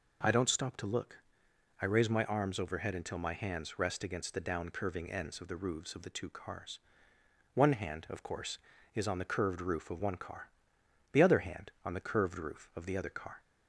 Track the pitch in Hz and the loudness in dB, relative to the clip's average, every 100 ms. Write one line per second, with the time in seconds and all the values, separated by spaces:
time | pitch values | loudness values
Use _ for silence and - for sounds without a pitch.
0 | _ _ 107 117 123 - 131 - 101 117 | _ _ 4 6 4 2 -2 -4 -2 -2
1 | - - _ _ _ _ _ _ 98 110 | -2 -16 _ _ _ _ _ _ 4 4
2 | 110 110 110 104 98 92 92 87 107 90 | 6 2 2 0 0 -2 -2 -2 -2 -4
3 | 85 90 85 87 104 87 78 - 90 - | -6 -4 -2 -2 -4 -4 -6 -2 -2 0
4 | 95 90 - 95 85 87 85 - 98 85 | -6 -6 -4 -4 -2 -2 -4 -4 -4 -4
5 | 82 98 78 - 87 87 95 80 - - | -4 -4 -4 -8 -8 -4 -2 -4 -8 -10
6 | 87 - 90 - - 92 - - _ _ | -10 -8 -10 -10 -10 -10 -10 -16 _ _
7 | - _ _ _ _ - 147 120 82 78 | -20 _ _ _ _ 6 6 6 -2 -6
8 | - - - - - - - - - - | -8 -10 -6 -6 -6 -10 -16 -20 -8 -2
9 | 104 92 - - 101 87 87 80 - 85 | -2 -2 -2 2 2 2 0 -2 -2 -2
10 | 101 90 - - - _ _ _ _ _ | -2 -2 -8 -12 -14 _ _ _ _ _
11 | _ 135 180 139 90 82 - _ 90 90 | _ 6 8 8 4 -10 -12 _ -6 -4
12 | - 110 92 90 78 - - - 87 95 | 2 2 2 0 -6 -8 -12 -10 -4 -2
13 | 87 - - - _ _ | -4 -8 -12 -14 _ _